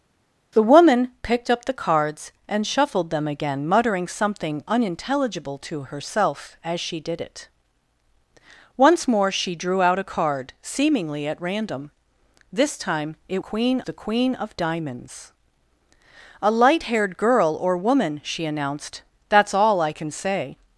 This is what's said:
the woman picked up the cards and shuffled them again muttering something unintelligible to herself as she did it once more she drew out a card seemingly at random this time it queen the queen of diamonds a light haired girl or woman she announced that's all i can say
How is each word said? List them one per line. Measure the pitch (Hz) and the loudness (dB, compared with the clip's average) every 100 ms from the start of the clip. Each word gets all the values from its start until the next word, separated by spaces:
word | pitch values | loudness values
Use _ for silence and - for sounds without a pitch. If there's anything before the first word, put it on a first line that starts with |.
| _ _ _ _ _ | _ _ _ _ _
the | 226 | 2
woman | 214 302 339 247 254 _ | 8 8 10 6 0 _
picked | - 240 - | -2 -2 0
up | 240 | -2
the | - | -2
cards | 262 - 156 151 151 - _ - | -4 2 2 2 -4 -18 _ -6
and | 208 | -4
shuffled | 208 - 285 196 165 | -2 0 0 0 -2
them | 160 151 | -4 -4
again | 147 147 139 151 | -4 -4 -2 2
muttering | 202 233 185 180 | 2 2 -2 -6
something | - 208 202 160 151 - | -4 -4 -2 -6 -6 -2
unintelligible | 226 220 165 - 277 254 180 139 139 | 0 0 -4 -4 -2 -2 -4 -10 -12
to | - 156 | -10 -10
herself | 131 143 - 220 185 143 - - | -8 -12 -6 0 0 -2 -14 -14
as | 165 170 | -8 -6
she | - 165 | -6 -8
did | 156 170 | -8 -8
it | - - - _ _ _ _ _ _ _ _ _ _ - _ - | -8 -14 -20 _ _ _ _ _ _ _ _ _ _ -20 _ 4
once | 277 339 - | 6 6 2
more | 214 196 | 2 2
she | - - 170 | 0 -6 -4
drew | 180 190 | -2 2
out | 180 185 | 2 2
a | |
card | 190 - 160 139 131 _ | -4 -2 -2 -2 -8 _
seemingly | - - 294 277 160 147 147 | -8 0 2 2 -2 -4 -4
at | 156 | -4
random | 175 202 214 135 143 _ _ _ _ _ _ | -4 -4 -6 -8 -10 _ _ _ _ _ _
this | 185 294 - | 0 0 0
time | - 156 151 160 - | -4 -4 -4 -10 -8
it | 190 | -6
queen | - 214 247 254 | -4 -2 0 0
the | - | -4
queen | 156 - 226 254 254 | -10 -4 0 0 -2
of | 214 | -8
diamonds | - 165 165 151 123 131 - - _ _ _ _ _ _ _ _ - - - | -4 -4 -2 -6 -10 -14 -20 -20 _ _ _ _ _ _ _ _ -20 -20 -2
a | 202 | 0
light | 226 247 330 | 6 6 4
haired | - 226 202 180 | 0 -2 -2 0
girl | 220 247 160 156 | 2 4 2 0
or | 180 180 | -2 0
woman | 202 277 175 147 | 2 2 0 -4
she | - - | -10 -6
announced | 156 151 143 147 - - _ _ _ | -4 -4 -4 -6 -10 -18 _ _ _
that's | 208 202 | 4 4
all | 196 220 190 | 2 4 4
i | 156 | 0
can | 147 156 | -4 -10
say | - 196 196 135 151 _ | -6 -4 -4 -6 -12 _